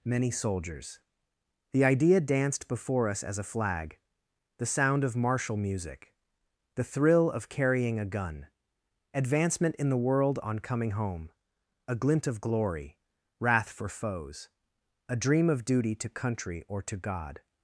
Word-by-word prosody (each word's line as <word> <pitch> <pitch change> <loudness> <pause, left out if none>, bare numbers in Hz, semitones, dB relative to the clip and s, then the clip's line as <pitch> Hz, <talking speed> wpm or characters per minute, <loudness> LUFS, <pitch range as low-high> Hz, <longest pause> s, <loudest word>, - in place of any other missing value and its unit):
Many 120 +1 0
Soldiers 90 - -4 0.7
The 135 0 +6
idea 155 +8 +7
danced 140 -3 0
before 125 0 0
us 100 0 -3
as 100 0 -6
a 105 - -5
flag; 95 -7 -4 0.6
The 120 - -4
sound 135 +2 +3
of 130 -4 -1
martial 120 -2 0
music; 95 -5 -6 0.6
The 125 - -2
thrill 165 +6 +5
of 120 -7 -7
carrying 125 -4 +1
a 105 - -3
gun; 90 -8 -7 0.7
Advancement 155 +4 +2
in 145 -1 0
the 130 - +2
world 135 +1 +2
on 110 +1 -4
coming 115 0 -3
home; 95 -6 -5 0.6
A 125 - -2
glint 145 +6 +2
of 120 -8 -3
glory, 100 -10 -2 0.4
wrath 115 -2 +4
for 105 - -8
foes; 90 -8 -8 0.6
A 125 - -3
dream 150 +8 +4
of 125 -7 -2
duty 125 -4 +2
to 110 +2 -6
country 110 -9 -5
or 100 -1 -5
to 110 - -6
God. 90 -7 -8
120 Hz, 150 wpm, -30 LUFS, 100-135 Hz, 0.7 s, idea